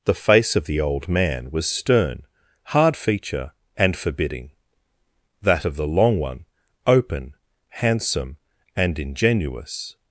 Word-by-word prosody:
The - - +3
face 110 +1 +5
of 75 - +1
the 75 0 -2
old 70 -2 -3
man 90 -9 -1
was 80 0 -1
stern, - - +1 0.4
hard 155 +1 +3
feature, 105 -2 -3 0.2
and 95 -2 +3
forbidding; 60 -2 -5 0.9
that - - +3
of - - -2
the 75 0 -3
long 100 +7 +3
one, 65 -4 -7 0.4
open, 115 - +2 0.3
handsome, 110 - -1 0.4
and 90 -4 0
ingenuous. 75 - -2
80 Hz, 125 wpm, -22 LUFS, 70-110 Hz, 0.9 s, face